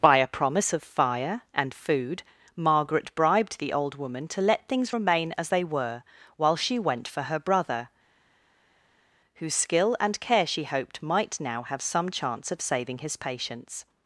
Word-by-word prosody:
By -, -, +10 dB
a 130 Hz, 0 st, +5 dB
promise 165 Hz, +10 st, +1 dB
of 165 Hz, -, 0 dB
fire 135 Hz, -, 0 dB
and 135 Hz, -2 st, 0 dB
food, 150 Hz, +3 st, -2 dB, 0.3 s
Margaret 155 Hz, -2 st, +2 dB
bribed 195 Hz, +7 st, +3 dB
the 145 Hz, -2 st, -4 dB
old 145 Hz, -1 st, -1 dB
woman 140 Hz, +1 st, -8 dB
to 195 Hz, -, -3 dB
let 215 Hz, +3 st, +3 dB
things 255 Hz, -3 st, 0 dB
remain 170 Hz, -8 st, +2 dB
as 170 Hz, -2 st, -3 dB
they 180 Hz, +2 st, +2 dB
were 125 Hz, -8 st, -3 dB, 0.3 s
while 155 Hz, +1 st, +3 dB
she 245 Hz, +11 st, +1 dB
went 125 Hz, -, -1 dB
for 145 Hz, -, -5 dB
her 155 Hz, +2 st, -3 dB
brother, 155 Hz, -10 st, 0 dB, 1.5 s
whose 160 Hz, -3 st, -4 dB
skill 190 Hz, +11 st, +3 dB
and 205 Hz, 0 st, 0 dB
care 220 Hz, -8 st, +4 dB
she 155 Hz, 0 st, -1 dB
hoped 135 Hz, 0 st, -5 dB
might 170 Hz, +7 st, 0 dB
now 120 Hz, 0 st, -4 dB
have 135 Hz, +1 st, -6 dB
some 175 Hz, +1 st, 0 dB
chance 185 Hz, -, -4 dB
of 180 Hz, -, -6 dB
saving 125 Hz, 0 st, -2 dB
his 155 Hz, 0 st, -5 dB
patients. 120 Hz, -1 st, -7 dB
155 Hz, 170 wpm, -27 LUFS, 135-185 Hz, 1.5 s, By